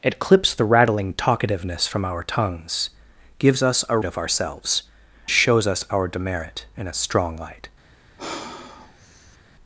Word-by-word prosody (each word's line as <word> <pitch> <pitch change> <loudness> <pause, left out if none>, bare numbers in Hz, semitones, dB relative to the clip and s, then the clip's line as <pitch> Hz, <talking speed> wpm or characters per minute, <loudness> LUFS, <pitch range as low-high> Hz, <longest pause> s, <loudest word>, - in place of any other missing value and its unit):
It - - 0
clips 190 0 +4
the 115 - +1
rattling 110 -4 +4
talkativeness 100 -7 -1
from 100 -3 -4
our 90 -2 -6
tongues, 85 -7 -3 0.5
gives 135 -1 +3
us 130 -1 +3
a 115 - +1
of - - -7
ourselves, - - -1 0.5
shows 115 -3 +5
us 95 -3 -2
our 95 -2 -1
demerit 90 -2 -7
in - - -9
a - - -9
strong 85 -2 -1
light. 80 -2 -15
100 Hz, 130 wpm, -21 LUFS, 90-115 Hz, 0.5 s, shows